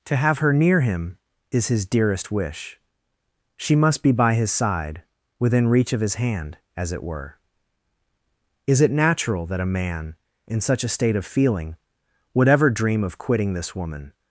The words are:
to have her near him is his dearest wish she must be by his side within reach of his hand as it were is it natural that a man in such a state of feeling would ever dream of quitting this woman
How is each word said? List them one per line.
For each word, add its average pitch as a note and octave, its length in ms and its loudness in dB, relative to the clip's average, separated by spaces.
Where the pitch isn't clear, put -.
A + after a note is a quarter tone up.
to D3 100 -4
have D3 240 0
her D3+ 120 2
near E3 300 4
him F2+ 360 -2
is A#2+ 160 0
his A2 180 0
dearest G#2+ 460 0
wish F#2 480 -6
she - 200 0
must D3+ 260 2
be C#3 100 4
by A#2 220 4
his A2+ 180 0
side D#2+ 520 -4
within A#2+ 280 2
reach A#2+ 240 2
of A2+ 100 -2
his G#2+ 140 -2
hand G2+ 420 -6
as F2 140 -4
it E2+ 120 -6
were D2 340 -10
is C3+ 120 4
it D3+ 120 6
natural C#3+ 560 0
that F2+ 120 -4
a F#2 160 -2
man E2+ 400 -4
in A2+ 140 -2
such B2+ 220 0
a A#2+ 60 -4
state A2+ 260 0
of G2 100 -4
feeling F#2 500 -2
would B2+ 140 4
ever C#3+ 220 6
dream A2 340 0
of F2+ 140 -6
quitting G#2+ 360 -2
this F2 220 -8
woman D2+ 380 -8